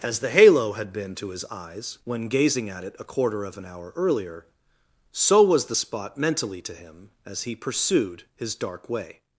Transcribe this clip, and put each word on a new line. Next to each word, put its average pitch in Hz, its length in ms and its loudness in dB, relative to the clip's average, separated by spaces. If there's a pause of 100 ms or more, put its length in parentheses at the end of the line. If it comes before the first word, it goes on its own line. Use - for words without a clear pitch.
As 117 160 -4
the 127 120 -4
halo 143 420 8
had 101 180 -6
been 98 240 -8
to 101 140 -8
his 92 220 -8
eyes 92 540 -12
when 117 220 -6
gazing 131 420 2
at 92 140 -10
it 95 140 -10
a 117 60 -12
quarter 107 420 -2
of 95 120 -12
an 95 80 -12
hour 90 300 -14
earlier, 107 520 -2 (640)
so - 320 6
was 175 220 4
the 113 100 -6
spot 107 420 -6
mentally 135 460 -2
to 92 120 -12
him 85 360 -20 (160)
as 98 160 -10
he 120 120 -6
pursued 113 680 -2 (100)
his 113 220 -8
dark 90 320 -8
way. 104 320 -6 (180)